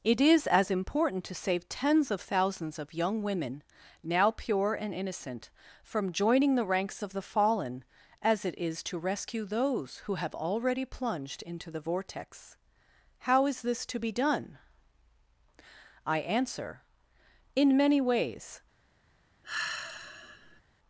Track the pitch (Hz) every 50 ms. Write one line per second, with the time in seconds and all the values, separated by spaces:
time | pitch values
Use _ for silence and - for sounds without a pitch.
0 | - 214 233 202 277 302 330 311 - - 170 185 196 - 190 185 190 - - 294
1 | 330 277 185 185 - - 180 - - - 175 175 - _ - - 254 285 302 320
2 | 285 - 208 180 - - - 185 185 196 190 - 165 156 - - 147 - - 160
3 | 165 190 220 220 202 208 196 180 147 123 131 147 _ _ _ - - - - _
4 | - 160 170 180 196 220 220 - - - 208 190 196 208 220 - 208 208 185 -
5 | 190 190 175 - - 135 123 113 - - _ _ - - - - _ - - 220
6 | 196 185 170 - 202 220 247 269 285 277 269 254 220 180 185 185 196 196 - -
7 | 214 190 185 196 - - - 220 208 214 226 208 147 123 123 131 - _ _ _
8 | - _ - _ - 220 220 202 - 185 - - 170 165 160 - - - - 165
9 | 160 185 202 196 - - - 220 214 185 214 226 254 285 269 190 135 127 - -
10 | - - 196 151 170 - - - 160 170 196 233 233 254 254 262 262 254 - -
11 | 254 240 190 147 135 139 - - - 170 170 165 - 170 156 160 151 165 175 185
12 | 196 - - - - _ - - - - - _ _ _ _ _ _ _ _ _
13 | _ _ _ _ - 247 254 262 277 285 269 - - 240 240 - - - - 226
14 | 208 226 202 240 262 302 269 151 113 - - - _ _ _ _ _ _ _ _
15 | _ _ _ _ _ _ _ _ _ _ _ - - - - - - - _ -
16 | _ 147 156 160 - 160 196 240 262 - - - 113 - - - _ _ _ _
17 | _ _ _ _ _ _ _ _ _ _ _ 262 285 277 262 269 285 285 294 277
18 | 262 247 247 226 165 123 101 - - - - - _ _ _ _ _ _ _ _
19 | _ _ _ _ _ _ _ _ _ - - - - - - - - - - -
20 | - - - - - - - - - - - - _ _ _ _ _